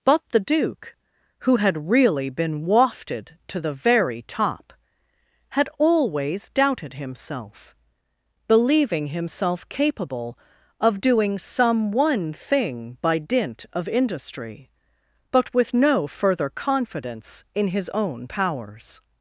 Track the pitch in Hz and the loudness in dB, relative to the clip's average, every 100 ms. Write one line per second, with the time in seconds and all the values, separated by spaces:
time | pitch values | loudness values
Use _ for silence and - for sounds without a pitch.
0 | - 311 _ 220 190 311 185 - - _ | 4 2 _ -2 2 0 0 -4 -18 _
1 | _ _ _ _ - 240 202 156 151 247 | _ _ _ _ 2 4 4 0 2 4
2 | 247 147 135 131 165 151 165 214 254 - | 4 2 -4 -4 -4 -2 2 4 4 0
3 | - 120 - - - 160 156 135 233 240 | -8 -8 -10 -20 -10 -6 -6 -2 2 2
4 | 156 117 - - 196 104 _ - _ _ | 2 -4 -10 -2 -2 -4 _ -20 _ _
5 | _ _ _ _ _ 269 277 - 311 339 | _ _ _ _ _ -2 -2 2 2 4
6 | 254 147 139 190 - - 277 262 139 131 | 2 0 -2 -4 -4 0 0 0 -4 -6
7 | 135 127 - 139 104 - - _ _ _ | -8 -10 -8 -8 -8 -16 -20 _ _ _
8 | _ _ _ _ - 226 240 311 277 160 | _ _ _ _ 2 4 6 2 2 -2
9 | 147 170 170 - 185 180 - - 294 - | -2 -4 -4 -2 -2 -2 -8 -2 -2 -2
10 | 165 123 120 - _ _ _ _ 226 202 | -6 -6 -8 -10 _ _ _ _ 2 4
11 | 254 233 208 196 - - 240 226 214 214 | 2 4 2 -2 -4 2 2 2 0 2
12 | 302 269 160 151 - 277 190 120 117 123 | 2 2 -2 -6 -2 0 0 -6 -10 -4
13 | 165 160 151 254 160 110 - 175 170 233 | 0 0 0 0 0 -8 -8 -6 -2 0
14 | 254 165 - - 113 104 131 _ _ _ | 0 -4 -8 -10 -10 -12 -20 _ _ _
15 | _ _ _ 254 - 247 233 240 294 247 | _ _ _ 0 2 0 2 2 4 2
16 | 143 - 196 180 139 - - 269 240 156 | -2 0 0 2 -2 -4 -2 0 -2 -6
17 | 123 113 - - _ - 202 196 185 214 | -8 -10 -8 -8 _ -2 -2 -2 -4 -2
18 | 202 120 123 - 190 139 104 110 - - | -4 -4 -8 -4 -2 -2 -8 -14 -12 -12
19 | _ _ | _ _